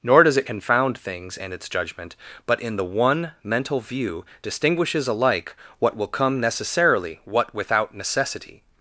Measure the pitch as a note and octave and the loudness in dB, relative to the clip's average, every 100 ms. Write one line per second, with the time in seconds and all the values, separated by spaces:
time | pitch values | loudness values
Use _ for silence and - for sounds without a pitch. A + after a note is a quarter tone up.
0 | A#2+ C#3 D#3+ C3+ C3 G#2+ - A#2+ C3+ A2+ | 8 8 8 4 -2 -8 0 2 2 -4
1 | - F2+ F#2 - F#2+ F2+ - F#2 E2+ - | -8 -10 -12 -10 -10 -10 -4 -4 -4 -8
2 | F2 - - - - A#2+ A#2 G#2 F2+ G2+ | -14 -14 -20 -14 -2 -2 0 -4 -2 2
3 | B2 D#3 E3 - G2+ A#2 C3 C3+ A2 C3 | 2 2 -4 -10 -4 -4 -2 -4 -4 -6
4 | A2+ E2 - - G#2 - D3+ E3+ E3 D#3+ | -4 -6 -12 -14 -10 -2 0 2 0 -2
5 | B2+ A2 B2+ F#2+ - - - - A#2 A2 | -2 2 2 2 -4 -20 -20 0 0 0
6 | G#2 - C3+ C3+ A#2 - G#2+ - E3+ A2 | -6 0 0 2 -2 -2 -4 2 4 4
7 | F2 D#2 - A2 A2+ G#2+ G2 A2 A2 G#2 | 0 -12 -2 0 0 -6 0 0 0 -6
8 | - - C3+ - - - _ _ | -4 -2 -2 -6 -14 -20 _ _